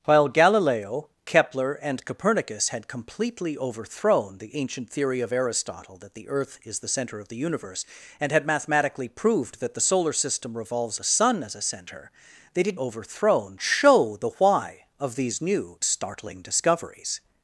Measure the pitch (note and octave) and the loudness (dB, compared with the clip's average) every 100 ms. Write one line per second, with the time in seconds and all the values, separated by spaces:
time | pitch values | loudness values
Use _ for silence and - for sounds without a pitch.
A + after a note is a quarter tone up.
0 | - D3+ C#3+ C3+ F3 G#3+ D#3 A#2 G2+ A#2+ | 6 6 6 6 6 6 2 0 -2 -8
1 | - _ - E3 - C3 C3 D3 D3 C3 | -8 _ 4 4 4 -2 -2 -2 -4 -6
2 | - A#2+ G3 G#3 - G#2+ - B2+ - A#2+ | -6 -2 0 0 -2 -4 -4 -4 -8 -12
3 | A2+ - A#3 A#3 E3+ C#3+ C3 A2+ G2+ - | -12 -6 -6 -4 -6 -4 -6 -6 -12 -2
4 | G#3 F3 G2+ F#2+ A2 D3 C3 - A#2 - | 4 4 2 -12 -10 -6 -6 -6 -8 -4
5 | C#3 B2+ A#2 B2 B2+ G#2+ - F2 - F#2+ | -2 -2 -2 0 0 -2 -6 -12 -16 -18
6 | G2+ A2+ - C#3 C3 - A#2 G#2 A2+ - | -16 -16 -6 -4 -4 -10 -10 -8 -4 -4
7 | A#2+ G#2+ G2+ A#2 D#3+ C#3+ G2 F#2 - - | -4 -10 -12 -6 -4 -4 -6 -12 -12 -16
8 | - - D3 D#3 D3 D3 - D3+ C#3 - | -20 -6 0 0 2 -2 2 2 2 -2
9 | B2+ - A3 G#3+ A#2+ - A#2+ - - F#3+ | -10 0 2 2 -2 -6 -6 0 2 2
10 | D#3+ - C#3+ - B2 A2+ A2 A#2+ A#2 - | 2 0 -2 -4 -6 -8 -4 -4 -2 -4
11 | G2+ - A#3 G#3+ A2 G#2 - F#2+ F2 - | -2 2 4 2 -6 -6 -8 -8 -14 -16
12 | - _ - - _ F3+ F#3+ F3+ C3 A2 | -18 _ -20 -20 _ -2 -2 -2 -6 -6
13 | G2+ - G#3+ D#3+ G2 F#2+ - - C#4+ B3 | -12 0 2 2 0 -8 -2 4 8 8
14 | A2+ G#2 A#2 - F#3+ F3 F#2 F2+ _ _ | 4 0 -6 4 4 4 -2 -14 _ _
15 | C#3 A#2+ B2 - E3 G3 F2 E2+ - - | -6 -2 -2 -2 -2 -2 -4 -4 -2 -2
16 | G2 G#2 G#2 F#2 F2+ - E3+ E3+ - - | -4 -8 -12 -14 -4 0 2 2 -2 -12
17 | - - _ _ | -10 -10 _ _